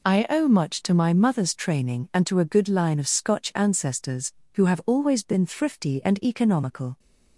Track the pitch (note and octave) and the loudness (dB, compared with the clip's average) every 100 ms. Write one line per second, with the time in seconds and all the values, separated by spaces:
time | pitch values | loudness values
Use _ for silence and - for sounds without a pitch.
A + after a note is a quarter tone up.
0 | F#3+ G3 A#3 D#4 D#4 G3+ D3+ - - F3 | 2 2 2 0 4 4 2 -6 0 2
1 | E3 F3 A#3+ B3+ F3 - - D3 B2+ A#2+ | 4 4 2 0 -4 -4 -2 -2 -2 -6
2 | C#3+ F3+ F3 F#3 E3 G#3 G3+ F#3+ E3+ D3 | -2 -2 0 0 2 0 2 0 0 0
3 | C#3+ - - G#3 - - G3+ F#3+ C#3+ B2 | -2 -4 -2 -4 -4 -2 0 0 -4 -6
4 | - B2+ C3+ - _ - F3+ F3 - B3+ | -6 -6 -8 -12 _ 0 2 2 0 0
5 | C#4+ B3+ - G3 F3 - D4 - D3 C3+ | 2 -2 0 0 0 -2 -4 -2 -4 -2
6 | F#3 G3+ B3+ - A3+ E3+ C3 - B2+ C3+ | -2 0 -2 0 0 0 -2 -6 -10 -10
7 | _ _ _ | _ _ _